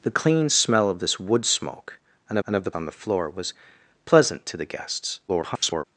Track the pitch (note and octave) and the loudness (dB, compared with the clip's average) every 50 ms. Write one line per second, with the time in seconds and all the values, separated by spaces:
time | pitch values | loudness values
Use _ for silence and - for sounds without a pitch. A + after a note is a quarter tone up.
0 | - A#2+ - - - D#3+ D#3+ D#3+ D#3 D3 - - - - A#2 A2 G#2 G2+ F#2 F2 | -4 -2 -2 2 2 4 4 4 2 2 2 2 2 4 4 4 4 2 0 -2
1 | A2 G#2 - - F#2+ F#2 A2+ A#2+ A#2 - - - - C2+ B1+ - _ - - _ | -2 -4 -4 -6 0 0 0 2 2 0 -2 -2 -4 -8 -10 -12 _ -18 -20 _
2 | _ _ _ _ _ - A2 G#2 G2+ - G2+ G2 F2+ F#2+ - E2 E2 D2+ - - | _ _ _ _ _ -4 -2 -2 0 0 -2 0 0 -2 -6 -4 -8 -8 -10 -10
3 | - G#2+ G2+ F#2 E2+ D2+ D#2 F#2 F2+ - - - - - - _ _ _ _ _ | -4 -2 -2 -2 -2 -4 -6 -8 -8 -8 -10 -12 -20 -20 -20 _ _ _ _ _
4 | _ - E3 D#3+ C3+ - F2 - _ - - E2+ D#2 - - - - - - - | _ 6 6 6 6 6 -2 -6 _ -10 -8 -8 -6 -8 -8 -10 -8 -8 -10 -8
5 | - - - - _ - F#2+ E2+ D#2 - - - - - E2+ D#2+ D2 _ _ | -8 -8 -10 -10 _ 0 0 0 0 -2 -4 -4 -2 -2 -2 -4 -6 _ _